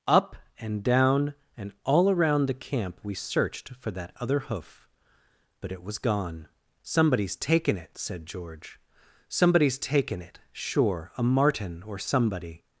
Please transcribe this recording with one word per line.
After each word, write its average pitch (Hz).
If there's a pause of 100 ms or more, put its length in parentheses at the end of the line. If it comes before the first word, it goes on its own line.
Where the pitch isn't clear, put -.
Up 170 (240)
and 107
down 131 (220)
and 101 (100)
all 170
around 156
the 131
camp 117
we 104
searched -
for 117
that 87
other 127
hoof; - (720)
but -
it 92
was 104
gone. 87 (340)
"Somebody's 131
taken 156
it," -
said 85
George. 82 (500)
"Somebody's 165
taken 131
it, - (120)
sure 95
a 120
marten 120
or 101
somebody." 92 (160)